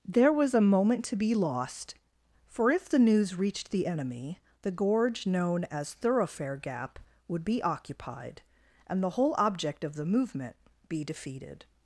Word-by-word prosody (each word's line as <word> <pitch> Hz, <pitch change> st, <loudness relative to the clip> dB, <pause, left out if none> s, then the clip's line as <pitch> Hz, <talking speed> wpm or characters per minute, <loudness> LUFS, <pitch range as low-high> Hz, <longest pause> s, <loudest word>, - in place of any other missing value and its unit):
There 245 Hz, +10 st, +6 dB
was 290 Hz, -3 st, +2 dB
a 230 Hz, -, +6 dB
moment 205 Hz, +4 st, +4 dB
to 245 Hz, -, -4 dB
be 215 Hz, +2 st, +1 dB
lost, 140 Hz, -, -3 dB, 0.5 s
for 235 Hz, +1 st, +2 dB
if 360 Hz, +1 st, -1 dB
the 300 Hz, -, +3 dB
news 215 Hz, -5 st, +5 dB
reached 195 Hz, +1 st, -3 dB
the 190 Hz, -4 st, -1 dB
enemy 140 Hz, -1 st, -6 dB, 0.2 s
the 200 Hz, -, -3 dB
gorge 225 Hz, +5 st, +1 dB
known 175 Hz, -2 st, 0 dB
as 145 Hz, -1 st, -7 dB
Thoroughfare 180 Hz, -, -1 dB
Gap 135 Hz, -2 st, -9 dB, 0.3 s
would 170 Hz, -2 st, -5 dB
be 225 Hz, +5 st, -1 dB
occupied, -, -, -6 dB, 0.5 s
and 180 Hz, +1 st, -2 dB
the 185 Hz, -1 st, 0 dB
whole 275 Hz, -, +2 dB
object 175 Hz, -8 st, 0 dB
of 150 Hz, -2 st, -6 dB
the 150 Hz, 0 st, -6 dB
movement 185 Hz, -, -1 dB, 0.3 s
be 160 Hz, -2 st, -4 dB
defeated. 145 Hz, -3 st, -11 dB
190 Hz, 160 wpm, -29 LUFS, 155-230 Hz, 0.5 s, There